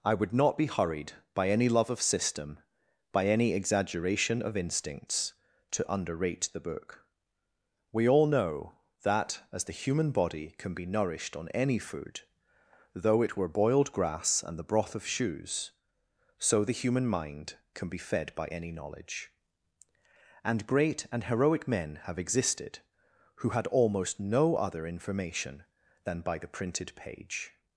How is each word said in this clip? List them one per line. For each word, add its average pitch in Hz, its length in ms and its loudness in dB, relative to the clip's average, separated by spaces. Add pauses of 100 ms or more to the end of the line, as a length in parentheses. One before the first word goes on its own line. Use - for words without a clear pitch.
I 107 120 4
would 95 180 0
not 135 240 4
be 151 100 2
hurried 82 460 0 (220)
by 95 160 2
any 117 180 4
love 117 220 4
of 120 100 -2
system, 73 600 -2 (520)
by 95 140 4
any 110 260 4
exaggeration 98 880 0
of 110 140 -4
instincts, - 800 -4 (380)
to - 200 -2
underrate 87 640 -2
the 82 60 -6
Book. - 460 -10 (880)
We 113 160 4
all 147 180 8
know, 87 480 0 (280)
that, 101 380 0 (100)
as - 140 -6
the - 80 -6
human 147 400 0
body 80 460 -2
can 92 160 -6
be 87 120 -6
nourished 92 480 -2
on 82 160 -8
any 127 280 0
food, - 440 -10 (680)
though 110 300 4
it - 160 0
were 92 100 0
boiled 117 440 4
grass 80 520 0
and 82 140 -8
the 80 100 -8
broth 107 260 2
of 107 120 -8
shoes, - 680 -6 (680)
so 104 280 2
the 120 80 -2
human 127 340 0
mind 78 480 -4 (180)
can 92 140 -8
be 87 100 -6
fed 80 380 -4
by 80 120 -4
any 85 260 -8
knowledge. 73 600 -12 (1120)
And 107 220 0
great 143 460 2
and 117 120 -2
heroic 139 440 2
men 80 360 -2
have 90 140 -6
existed, - 640 -2 (560)
who - 140 -2
had 110 180 -2
almost 104 500 2
no 131 380 2
other 85 300 -2
information 85 800 -6 (400)
than 85 180 -4
by 82 180 -2
the - 80 -12
printed - 480 -6
page. - 580 -12 (240)